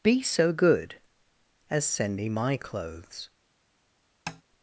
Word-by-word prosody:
Be 240 +5 +4
so 165 -9 +3
good 175 +1 +3 0.7
as 150 -1 0
send 105 -9 -1
me 105 +3 -5
my 115 +5 -1
clothes. 80 -9 -10
135 Hz, 105 wpm, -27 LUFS, 105-165 Hz, 0.7 s, Be